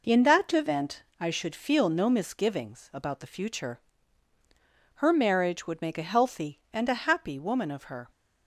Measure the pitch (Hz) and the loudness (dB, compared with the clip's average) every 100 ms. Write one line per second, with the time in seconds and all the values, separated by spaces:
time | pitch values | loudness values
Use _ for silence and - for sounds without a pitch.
0 | - 240 247 330 - 320 - 147 143 - | 4 4 6 4 4 0 0 -2 -4 -10
1 | _ _ 170 160 170 - - 302 196 165 | _ _ -4 -4 -6 -8 0 2 2 2
2 | 214 247 165 - 208 185 110 - - 139 | 2 2 -2 -2 -2 -2 -8 -16 -16 -10
3 | 147 139 - - 208 - 131 120 _ _ | -8 -8 -12 -8 -8 -6 -8 -10 _ _
4 | _ _ _ _ _ _ _ _ _ _ | _ _ _ _ _ _ _ _ _ _
5 | 294 339 220 185 180 175 - 165 165 165 | 2 4 4 4 2 -2 -6 -6 -6 -6
6 | 165 233 254 - 151 147 _ - 240 240 | 0 2 2 0 -8 -8 _ -4 -2 -2
7 | - 339 - 139 165 254 165 143 - 131 | 0 0 -2 -8 -4 -2 -4 -8 -10 -12
8 | 123 _ _ _ | -14 _ _ _